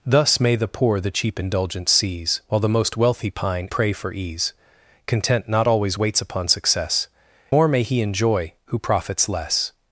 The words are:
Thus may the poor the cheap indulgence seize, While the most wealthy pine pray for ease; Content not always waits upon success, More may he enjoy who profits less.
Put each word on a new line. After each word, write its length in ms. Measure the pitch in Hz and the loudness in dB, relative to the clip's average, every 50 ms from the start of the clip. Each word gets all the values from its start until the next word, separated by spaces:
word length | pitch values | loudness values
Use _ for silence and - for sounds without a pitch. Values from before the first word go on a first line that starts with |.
| _ | _
Thus 340 | 127 123 143 151 - - - | 4 4 4 4 4 2 2
may 160 | 127 120 120 | 4 2 2
the 120 | 110 113 | 2 0
poor 320 | 104 - - 131 117 104 98 | -4 0 0 2 2 2 2
the 120 | 92 101 | 0 -2
cheap 280 | - - - 110 - - | -4 -2 -4 -2 -4 -4
indulgence 520 | 92 95 92 92 95 90 - 92 90 - | -4 -2 0 -2 -2 -2 -4 -4 0 2
seize, 500 | - - - 95 90 85 82 82 - - _ | 2 2 2 0 -6 -6 -4 -4 -6 -6 _
While 120 | _ 110 107 | _ 0 0
the 80 | 104 107 | 2 2
most 280 | 110 113 110 - - | 2 2 0 0 0
wealthy 320 | 113 117 123 120 - - 101 | 2 2 2 2 0 -4 -6
pine 400 | - - - 98 92 90 90 92 | -4 -2 -4 -2 -2 -4 -4 -4
pray 240 | - - 113 104 | -2 -2 0 0
for 200 | 98 - - 95 | -2 -4 -6 -8
ease; 400 | 90 95 92 85 80 82 - - - _ _ _ _ _ _ _ _ _ _ | -6 -6 -6 -6 -4 -4 -6 -6 -6 _ _ _ _ _ _ _ _ _ _
Content 420 | - 120 110 - - 127 113 - - | -2 -2 -2 2 0 0 0 0 0
not 180 | 110 110 113 | 0 2 4
always 320 | 117 113 107 104 98 87 | 4 2 2 2 0 0
waits 240 | 98 107 107 104 - | 0 -2 0 0 -4
upon 280 | 95 - - 95 90 90 | -6 -4 -6 -6 0 0
success, 600 | - 95 - - - 95 80 76 - - - _ _ _ _ _ _ _ _ _ | -2 0 0 -2 -2 -2 -2 -2 -4 -6 -6 _ _ _ _ _ _ _ _ _
More 180 | 131 147 160 | 2 4 4
may 140 | 156 143 123 | 4 4 2
he 200 | 117 110 131 120 | 2 2 0 0
enjoy 520 | 110 104 98 95 113 113 110 95 82 85 _ _ _ | 0 0 0 0 2 2 2 2 0 -4 _ _ _
who 120 | - - | -6 -6
profits 500 | 117 - - 110 92 - - 95 - - | -4 0 0 0 0 0 -4 -2 -2 -2
less. 440 | - 98 85 76 73 - - - - _ _ _ _ | -2 -2 -4 -4 -2 -4 -4 -4 -6 _ _ _ _